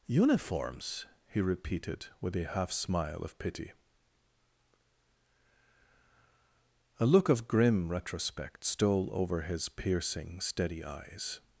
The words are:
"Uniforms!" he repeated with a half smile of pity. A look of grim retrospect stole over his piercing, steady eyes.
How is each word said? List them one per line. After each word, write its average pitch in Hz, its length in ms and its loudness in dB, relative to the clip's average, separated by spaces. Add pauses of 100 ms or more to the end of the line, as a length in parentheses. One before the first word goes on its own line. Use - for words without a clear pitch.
"Uniforms!" 107 960 2 (240)
he 107 120 0
repeated 92 640 -2 (140)
with 92 140 -4
a 87 120 -2
half 95 240 -4
smile 80 520 -2
of 82 140 -10
pity. - 340 -8 (3250)
A 117 60 4
look 185 240 6
of 117 180 2
grim 110 420 4
retrospect - 760 -6
stole 101 480 2
over 90 300 -2
his 82 280 -4
piercing, 87 720 -4
steady 82 420 -4
eyes. - 580 -10 (180)